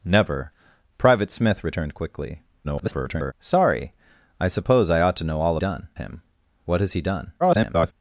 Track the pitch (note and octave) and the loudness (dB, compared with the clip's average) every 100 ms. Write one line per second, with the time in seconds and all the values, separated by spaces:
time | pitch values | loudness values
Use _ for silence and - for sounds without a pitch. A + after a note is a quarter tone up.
0 | F2 G2+ F#2 C#2 C#2 _ _ _ _ - | 4 2 2 -4 -8 _ _ _ _ 2
1 | B2+ A#2 G2+ - A2+ G2 D#2+ E2 D2+ - | 4 4 2 0 2 0 -4 -4 -8 -6
2 | D#2+ - D2 D2+ _ _ D2 D2 - C#2 | -10 -8 -10 -12 _ _ -6 -4 -4 -4
3 | C2 E2 C#2 - - F3+ E3+ B1+ C2 _ | -6 -6 -6 -6 0 2 2 0 -6 _
4 | _ _ _ _ F#2 G#2 F2+ B2+ F2 E2 | _ _ _ _ -2 0 2 2 4 4
5 | F2+ F2 D#2+ D#2 E2 D#2+ F#2 D#2+ - - | 2 0 -4 0 0 0 -2 -6 -12 -14
6 | A1 F2 _ _ _ _ - F2 G2 F#2+ | -14 -14 _ _ _ _ -4 0 0 -2
7 | E2+ F#2+ - - F3+ C3+ - - E2 _ | -4 -6 -8 0 2 4 2 0 -2 _